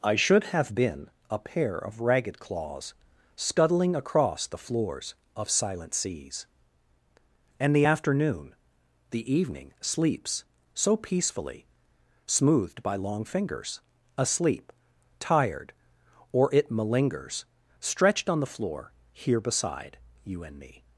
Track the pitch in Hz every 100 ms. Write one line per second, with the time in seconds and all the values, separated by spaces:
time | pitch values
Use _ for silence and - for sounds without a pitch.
0 | 107 107 - 202 - 170 139 107 120 71
1 | - _ _ 107 - 175 131 85 95 110
2 | 117 127 107 - - 90 78 69 - -
3 | _ _ _ - - - 165 175 180 165
4 | - 156 123 76 - - - 117 104 67
5 | - - _ - 107 - 104 92 82 -
6 | 98 80 67 - - _ _ _ _ _
7 | _ _ _ _ _ _ 143 147 147 156
8 | - 139 151 87 69 _ _ _ _ _
9 | _ 117 117 135 156 71 69 _ - -
10 | 160 - - - _ _ _ - 202 220
11 | - 180 - - 71 - _ _ _ _
12 | _ _ - - 139 156 90 - 101 101
13 | 98 104 110 180 202 60 - - _ _
14 | _ - 135 - 170 110 - _ _ _
15 | _ _ - 160 120 71 - _ _ _
16 | _ _ _ 127 135 139 143 110 107 123
17 | 135 69 65 - - _ _ _ - -
18 | 190 208 - 160 139 - 98 73 - _
19 | _ - - 117 110 - 92 67 - -
20 | - _ - 90 80 71 69 - _